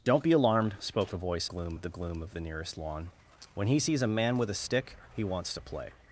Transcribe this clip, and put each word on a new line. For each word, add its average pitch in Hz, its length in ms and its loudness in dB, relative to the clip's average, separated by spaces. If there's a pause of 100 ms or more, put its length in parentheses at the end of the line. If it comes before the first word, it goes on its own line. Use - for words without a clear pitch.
"Don't 139 200 6
be 165 80 4
alarmed," 110 480 6
spoke - 340 0
a 98 40 -4
voice 87 300 -2
gloom 85 320 -6
of 82 80 -8
the 90 80 -6
gloom 85 320 -6
of 82 140 -10
the 85 60 -6
nearest 80 360 -8
lawn. 80 320 -8 (460)
"When 101 120 0
he 139 120 4
sees 147 240 0
a 120 40 2
man 113 300 2
with 113 140 0
a 95 40 -4
stick, - 420 -2 (200)
he 110 80 -2
wants 92 300 -4
to - 60 -8
play." 69 320 -10 (180)